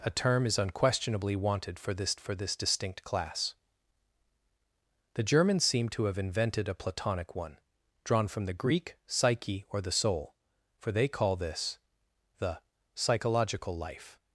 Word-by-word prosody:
A - - 0
term 125 -1 +3
is 105 - +3
unquestionably 100 0 +1
wanted 100 -3 -2
for 100 - -4
this 100 0 0
for 105 - -5
this 100 0 -3
distinct 95 -1 0
class. - - -2 1.6
The 120 - -1
Germans 170 - +5
seem 120 -3 +4
to 110 +1 -1
have 100 -1 -1
invented 105 +2 0
a 95 - -3
Platonic 95 -1 -4
one, 80 -6 -8 0.5
drawn 110 -2 +3
from 105 +1 -5
the 95 - -4
Greek, 155 - 0
psyche, 110 -6 +1
or 100 - -3
the - - -6
soul; - - +2 0.5
for 115 - -3
they 110 +6 +3
call 110 -8 +1
this 85 -4 -3 0.6
the - - -3 0.4
psychological 115 -6 +1
life. 80 -1 -10
105 Hz, 145 wpm, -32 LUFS, 95-115 Hz, 1.6 s, Germans